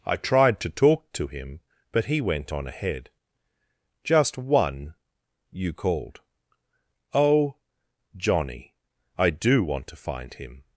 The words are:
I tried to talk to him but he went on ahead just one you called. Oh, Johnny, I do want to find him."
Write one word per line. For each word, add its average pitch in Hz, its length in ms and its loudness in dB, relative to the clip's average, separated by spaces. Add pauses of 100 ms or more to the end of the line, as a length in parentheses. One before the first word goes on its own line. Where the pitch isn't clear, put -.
I 87 100 0
tried 131 460 2
to - 80 -4
talk 151 440 2
to 73 140 -4
him 67 320 -10 (320)
but 113 140 0
he 151 160 -2
went 78 320 -2
on 71 160 -6
ahead 71 420 -8 (920)
just 156 360 2
one 80 580 -2 (560)
you 90 220 -4
called. 78 480 -4 (920)
Oh, 147 440 2 (580)
Johnny, 82 600 -2 (420)
I 92 120 4
do 113 340 2
want 69 260 -4
to - 80 -18
find 64 380 -10
him." 64 300 -16 (120)